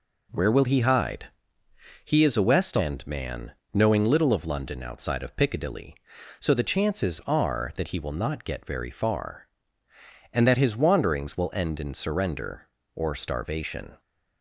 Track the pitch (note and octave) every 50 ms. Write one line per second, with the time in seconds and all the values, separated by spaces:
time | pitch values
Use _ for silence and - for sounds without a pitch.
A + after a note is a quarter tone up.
0 | _ _ _ _ _ _ - - F2+ G#2 A2+ C#3 C3+ B2 C3+ C3 A2+ B2+ C3 B2
1 | D#2+ G#1+ G#1 - - - _ _ _ _ _ _ _ _ _ _ - - - -
2 | _ - D3+ D3+ D#3 D3 - A2+ F#2+ G#2 C3 F3 F#3 - - A2+ E2+ D2+ C#2+ C2
3 | - - D2 C#2+ C2 B1 B1 A#1+ A#1 A1 - _ _ _ - G2+ A2 G#2+ G#2+ G#2
4 | G#2 A2 C#3 D#3+ E3 C#3 A2 E2+ E2 D#2+ D2+ C#2+ C2+ C2 C#2 B1+ B1+ A#1+ A#1 -
5 | - - C#2 C2 B1+ - _ - C#3 - - D2+ D2 C#2+ A1+ G1+ G1+ - - _
6 | _ _ - - - - - _ - - C#3 C3 A#2+ - - F#3+ G3+ G#3+ G3 -
7 | - F#2 E2 - - - D3+ D#3 A2+ D2 A#1+ A1+ B1 - - - E2 - - E2+
8 | C#2+ D2 C#2+ D#2+ G#2+ C3+ D#3 A#2+ - - C#2+ - - - D2 B1+ A#1+ B1 - -
9 | A#2+ A2+ G2+ C2+ G1+ - - - - _ _ _ _ _ _ _ _ _ _ -
10 | - - - - _ _ - A#2+ A#2+ B2 B2+ A#2+ C#3 A#2+ G#2 A2 C#3+ E3+ G3 F3+
11 | A#2 F2 D2+ C#2 C#2+ D2 - - F2 - - G2 F2+ E2 D#2 D2 D2+ C#2+ C#2 -
12 | - E2 D2+ F2 G2 F#2+ - - A1 G1+ G1+ - - _ _ _ _ _ _ -
13 | D#2+ D#2 D2 - - - C2+ A#1+ A#1 - D#2+ D#2+ D2+ - - - G1+ - - _
14 | _ _ _ _ _ _ _ _